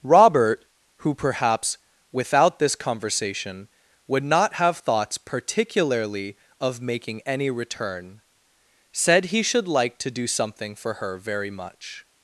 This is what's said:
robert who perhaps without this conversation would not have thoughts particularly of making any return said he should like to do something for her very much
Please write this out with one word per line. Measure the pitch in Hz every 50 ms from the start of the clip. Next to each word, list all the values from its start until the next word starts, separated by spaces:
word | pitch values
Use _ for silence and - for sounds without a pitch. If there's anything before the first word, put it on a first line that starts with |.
| -
robert | 127 160 190 220 226 156 135 113 110 113 - _ _ _ _ _ _ _
who | _ - 156 143
perhaps | - - 139 117 - 127 117 113 113 - - - _ _ _ _ _ _ _
without | - 127 123 - - 139 156 180 - -
this | 151 139 -
conversation | _ - 139 117 110 107 107 - - 113 98 95 - - 101 92 95 101 _ _ _ _ _ _ _ _
would | - 131 135 139
not | 143 151 170 202 - -
have | - 175 175 170
thoughts | - _ 143 117 110 104 - -
particularly | - _ - - 123 - - - 214 226 220 - 208 170 143 127 117 110 104 104 101 98 101 101 _ _ _ _ _
of | 131 131 123 117
making | 123 123 120 - - - 110 110 -
any | 139 135 135 143 135
return | 127 120 117 _ - - 117 98 92 90 90 90 98 107 _ _ _ _ _ _ _ _ _ _ _ _ _ _
said | - - - 180 170 190 190
he | 170 190 226
should | 208 - - 240 208
like | 180 156 135 123 123 - _
to | - 139
do | 117 123 120
something | 113 - - 113 107 104 - 110 104 104
for | - - 117 107
her | - 110 98 92
very | 95 95 110 104 104 101 101
much | 101 95 90 92 - _ - - - - - _ _ _